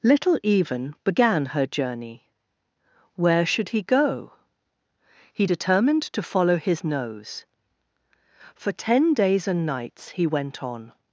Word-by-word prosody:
Little 290 +7 +4
Ivan 150 -10 0
began 195 - +3
her 135 0 -1
journey. 120 -4 -6 0.9
Where 170 -1 +3
should 195 +3 0
he 220 -3 -2
go? 270 +7 +1 1.0
He 205 - 0
determined 195 - +2
to 215 - -5
follow 180 -3 +2
his 175 +1 -2
nose. 120 -8 -6 1.1
For 200 - -4
ten 255 - +2
days 195 - +2
and 175 -4 -1
nights 130 -6 -7
he 175 - -1
went 145 -3 -4
on. 120 -2 -9
175 Hz, 125 wpm, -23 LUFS, 140-210 Hz, 1.1 s, Little